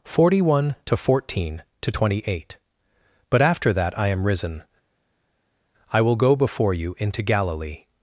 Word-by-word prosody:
Forty 175 +2 +3
one 145 -1 +2
to - - 0
fourteen 90 -12 -2 0.2
to - - -2
twenty 105 -1 -1
eight 90 -7 -6 0.7
But 125 - +4
after 145 -6 +3
that 90 -2 -2
I 100 - +1
am 95 -1 -1
risen, 85 -6 -1 1.3
I 110 - +4
will 120 +1 +3
go 130 +4 +4
before 115 -7 0
you 85 +1 -6
into 105 +1 -2
Galilee. 85 -7 -3
105 Hz, 150 wpm, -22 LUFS, 90-130 Hz, 1.3 s, But